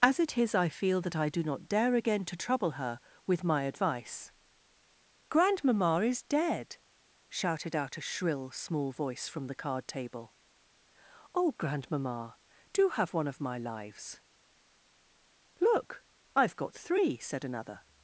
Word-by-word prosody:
As 260 +6 +8
it 320 -6 +2
is 235 -2 +3
I 180 -1 +5
feel 185 +3 +1
that 180 -1 -4
I 155 -1 +2
do 165 +3 -1
not 150 -3 -4
dare 230 +4 +4
again 220 -4 +3
to 175 0 -6
trouble 220 -5 +1
her 125 -3 -5 0.3
with 180 -1 +2
my 155 -5 +3
advice." 125 -3 -2 1.0
"Grandmamma 250 - +5
is 250 0 0
dead," 335 +10 0 0.5
shouted 165 -2 -2
out 140 -3 -2
a - - -8
shrill 145 -7 -2
small 140 0 -3
voice 130 -2 -4
from 140 -5 -6
the 135 - -7
card 130 -3 -4
table. 120 -3 -8 1.0
"Oh, 355 -4 +3
grandmamma, 135 -6 -3 0.3
do 390 -1 +5
have 215 - 0
one 160 -3 +1
of 140 +1 -7
my 125 -3 -3
lives. 110 -3 -9 1.4
Look! 470 +5 +3 0.3
I've - - +5
got - - -5
three," 355 -3 +2
said 140 -2 -5
another. 110 -6 -7
165 Hz, 145 wpm, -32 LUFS, -, 1.4 s, As